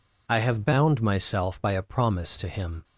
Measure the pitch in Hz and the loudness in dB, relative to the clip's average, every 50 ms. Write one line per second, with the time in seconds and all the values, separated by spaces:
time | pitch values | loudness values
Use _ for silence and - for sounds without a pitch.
0 | _ _ _ _ _ - 117 113 110 127 120 110 101 - 135 135 151 160 151 123 | _ _ _ _ _ -2 0 2 2 2 0 0 0 2 2 4 4 4 4 2
1 | 113 104 98 95 - - - 98 90 95 - - - 104 98 95 95 _ - - | 2 2 2 2 0 0 0 0 -2 -2 -4 -2 -2 -2 -2 -2 -4 _ -2 0
2 | 120 117 101 90 85 - - - - 87 - 101 90 85 82 82 - _ _ | 0 2 0 0 -2 -6 -6 -6 -8 -6 -6 -6 -6 -6 -6 -10 -12 _ _